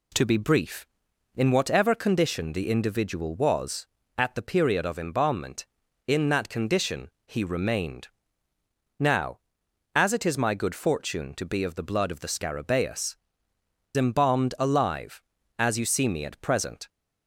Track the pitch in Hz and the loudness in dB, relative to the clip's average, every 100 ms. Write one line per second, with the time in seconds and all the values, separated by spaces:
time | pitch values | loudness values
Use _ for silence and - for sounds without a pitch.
0 | _ - 117 113 107 151 80 - - _ | _ 0 2 2 4 2 2 -12 -16 _
1 | _ _ _ - 131 127 - 175 208 - | _ _ _ 0 4 4 4 4 4 2
2 | 214 175 160 - 80 82 - 113 110 110 | 2 2 2 0 -4 -4 0 2 2 0
3 | 101 85 80 85 147 80 65 - - _ | -2 -2 -4 0 0 0 -2 -10 -12 _
4 | _ - 127 - - 185 147 92 85 82 | _ -2 -2 -2 -2 2 4 2 0 -4
5 | 82 117 151 110 67 65 - _ _ _ | -4 0 0 0 -6 -12 -16 _ _ _
6 | - 147 147 143 110 117 110 185 - 76 | 0 2 4 0 -2 -4 0 0 0 -6
7 | 65 _ _ 120 92 87 101 117 80 64 | -10 _ _ -4 -2 0 0 0 -2 -8
8 | - _ _ _ _ _ _ _ _ _ | -18 _ _ _ _ _ _ _ _ _
9 | 147 113 65 64 _ _ _ _ _ 143 | 0 2 -2 -10 _ _ _ _ _ 2
10 | 190 233 185 135 117 104 98 - 170 139 | 2 2 0 2 0 2 -2 0 0 0
11 | - 90 67 76 90 101 92 82 85 104 | -2 -6 -6 -8 -4 -2 -2 -4 -4 -2
12 | 95 80 85 - 80 73 78 127 80 57 | -2 -4 -8 -6 -4 -6 -2 0 0 -4
13 | - - _ _ _ _ _ _ _ 139 | -8 -10 _ _ _ _ _ _ _ 0
14 | 127 120 139 127 127 - 135 143 110 73 | 2 4 4 4 0 0 0 2 0 -2
15 | 55 - _ _ _ - 117 113 113 - | -8 -18 _ _ _ 0 0 2 0 0
16 | 131 80 73 - - 120 65 57 - _ | 0 0 -6 -6 0 0 0 -10 -20 _
17 | _ _ | _ _